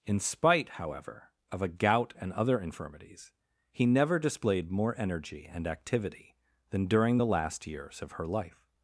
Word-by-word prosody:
In 100 -1 0
spite, - - +4
however, - - -11 0.2
of 90 - -7
a 95 - +1
gout 105 +7 +2
and 95 0 -7
other 120 +6 +2
infirmities, 85 -5 -13 0.4
he 125 - +1
never 145 +8 +5
displayed 100 - -1
more 110 +5 0
energy 85 -7 -6
and 85 +1 -8
activity 95 +6 -5 0.4
than 95 -1 -1
during 115 +4 +4
the 120 - +4
last 80 -8 -1
years - - -11
of - - -10
her - - -7
life. - - -6
100 Hz, 165 wpm, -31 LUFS, 85-120 Hz, 0.4 s, never